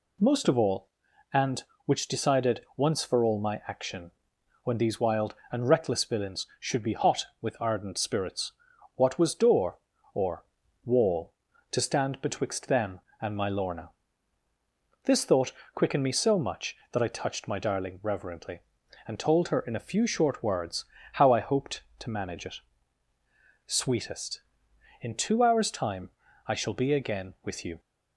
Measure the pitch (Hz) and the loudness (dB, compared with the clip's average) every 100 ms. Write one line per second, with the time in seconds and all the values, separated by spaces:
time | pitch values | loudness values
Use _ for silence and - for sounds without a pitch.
0 | _ _ 226 285 - 127 104 95 _ _ | _ _ 2 4 2 4 2 0 _ _
1 | _ _ _ 135 135 127 - _ - 139 | _ _ _ 0 0 -4 -10 _ 0 0
2 | - 127 - 135 123 113 _ - 147 151 | 0 -2 2 4 2 0 _ -2 0 0
3 | - 123 117 107 107 107 - 101 - 95 | 0 2 4 2 -2 -6 -8 -10 -10 -10
4 | 87 _ _ _ _ _ - 120 113 107 | -14 _ _ _ _ _ -4 0 0 2
5 | 117 110 107 - - 123 123 151 - 120 | 2 2 -2 -6 -8 -4 2 2 2 -4
6 | - 113 98 92 - _ - 123 110 101 | -2 -2 -4 -8 -12 _ -4 -2 -2 2
7 | 185 - - _ 113 - 117 107 104 87 | 2 2 -8 _ -8 -4 -2 -2 -4 -6
8 | - 110 90 - - _ _ _ - - | -2 -2 -2 -6 -10 _ _ _ -20 0
9 | 127 - 165 - 233 165 87 - _ _ | 0 2 0 4 4 4 2 -6 _ _
10 | _ - 92 85 _ _ _ _ 120 123 | _ -4 -2 -4 _ _ _ _ 0 4
11 | 104 85 85 _ _ _ _ - - 151 | 4 0 -6 _ _ _ _ -4 0 0
12 | 135 131 147 - 127 - - 131 101 92 | 0 -4 -6 -4 -6 -6 0 0 0 -8
13 | _ _ 110 104 101 98 92 85 82 _ | _ _ -6 -2 -2 -2 -2 -6 -12 _
14 | _ _ _ _ _ _ _ _ _ _ | _ _ _ _ _ _ _ _ _ _
15 | - 269 - 139 131 - - - 165 147 | 2 2 4 4 4 -6 -16 0 0 2
16 | 135 123 226 202 107 87 - - _ 120 | 0 0 2 2 0 -4 -10 -12 _ -2
17 | 117 - - - - 101 104 98 95 92 | -2 -2 -6 -6 -6 -4 -2 -2 -4 -6
18 | 104 98 92 85 - 87 _ _ _ - | -4 -4 -6 -10 -12 -14 _ _ _ -18
19 | - - 156 160 170 135 - 110 - 196 | -12 -4 2 2 2 -2 -2 -8 -2 0
20 | 233 - 151 - 110 90 85 - - - | 0 2 0 2 -2 -2 -4 -8 -10 -20
21 | - - 139 117 - 139 - - _ - | -16 6 6 6 4 -2 -2 -12 _ -12
22 | - 107 92 85 - - _ _ _ _ | -6 -6 -6 -8 -10 -14 _ _ _ _
23 | _ _ _ _ _ _ - - - 120 | _ _ _ _ _ _ -6 -4 0 -2
24 | - - - - _ _ _ _ _ _ | -4 -10 -10 -12 _ _ _ _ _ _
25 | 120 110 - 226 240 226 208 - 120 95 | -8 -6 -2 2 4 4 0 -2 -4 -4
26 | 90 _ _ _ - 107 - 101 131 147 | -10 _ _ _ -6 -4 -4 -2 0 0
27 | 123 101 95 - - - 92 82 _ _ | 0 -6 -6 -10 -10 -8 -8 -10 _ _
28 | _ | _